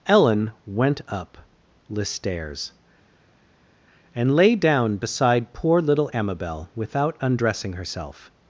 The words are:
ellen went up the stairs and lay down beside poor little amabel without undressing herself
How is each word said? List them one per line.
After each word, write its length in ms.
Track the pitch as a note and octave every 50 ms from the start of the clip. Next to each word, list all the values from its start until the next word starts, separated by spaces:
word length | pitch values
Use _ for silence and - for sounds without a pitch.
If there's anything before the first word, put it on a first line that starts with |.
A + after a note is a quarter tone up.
| _
ellen 440 | - G3+ G#3+ D#3+ A#2+ G#2+ G#2+ A2 A2 - _ _
went 360 | G#2+ G2 G#2+ B2+ C#3 D3 - -
up 300 | - G#2+ F#2+ E2+ _ - - - _ _ _ _ _ _ _ _ -
the 160 | G#2+ G#2 G#2
stairs 680 | - - - - G#2 F2+ E2+ D#2+ D2+ C#2+ - - - _ _ _ _ _ _ _ _ _ _ _ _ _ _ _ _ _ _ _ _ _ _ _ _ _ _ _ _ _
and 200 | A#2+ A#2+ C3 C#3
lay 200 | D#3 F#3 A3 A#3+
down 420 | G3+ E3 D#3+ D3+ C3 A#2+ A2 G#2
beside 560 | G2 A2+ A2 - - C3+ B2 A#2+ B2 A#2 -
poor 280 | - - - D#3+ E3 F3
little 300 | E3 D3 D3 D3 D3 C3+
amabel 560 | - A#2 G#2 G2+ F#2 E2 F#2 E2 D#2+ D#2+ E2+ - _
without 400 | A2+ A2 - - C#3 C#3+ D#3+ - -
undressing 540 | C3+ B2+ B2+ A2+ A#2 A2+ G#2 - - G2 F2+
herself 580 | F2 F2 - - - D#2 C#2+ - - - - _ _ _